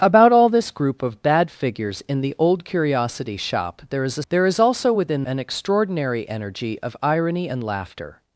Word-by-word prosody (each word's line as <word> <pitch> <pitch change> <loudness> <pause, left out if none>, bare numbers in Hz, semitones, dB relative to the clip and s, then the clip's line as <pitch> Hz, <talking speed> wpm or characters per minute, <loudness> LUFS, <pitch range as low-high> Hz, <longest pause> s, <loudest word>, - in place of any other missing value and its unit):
About 220 +4 +9
all 235 0 +8
this 230 0 +1
group 135 -2 -3
of 115 -5 -5
bad 160 +3 +3
figures 105 -6 -5
in 140 -1 -2
The 135 +1 -3
Old 170 +2 +2
Curiosity 130 - -2
Shop 85 +4 -4
there 135 -1 -2
is 130 0 -4
a. 150 - -4
There 180 +1 +2
is 190 +2 +1
also 240 +1 +4
within 160 -9 -1
an 130 +1 -4
extraordinary 150 - -2
energy 110 +1 -7
of 120 -1 -8
irony 165 +4 0
and 125 -2 -5
laughter. 100 -4 -8
140 Hz, 185 wpm, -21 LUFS, 120-180 Hz, -, About